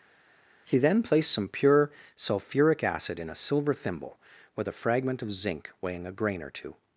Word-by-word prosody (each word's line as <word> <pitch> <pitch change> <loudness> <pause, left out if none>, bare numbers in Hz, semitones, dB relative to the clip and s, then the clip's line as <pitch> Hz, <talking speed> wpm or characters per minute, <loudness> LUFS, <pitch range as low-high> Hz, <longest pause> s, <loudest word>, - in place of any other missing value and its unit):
He - - +3
then 175 - +4
placed 155 -2 +3
some 100 -3 0
pure 145 +4 +5 0.2
sulfuric 135 +10 +2
acid 85 - -2
in 80 -1 -8
a - - -10
silver 145 0 0
thimble, 85 - -8 0.4
with - - -3
a - - -4
fragment 130 +2 -1
of 110 -4 -6
zinc 95 -5 -5
weighing 90 -1 -6
a 95 - -9
grain 100 -3 -2
or 70 -3 -11
two. - - -12
115 Hz, 180 wpm, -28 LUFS, 90-145 Hz, 0.4 s, pure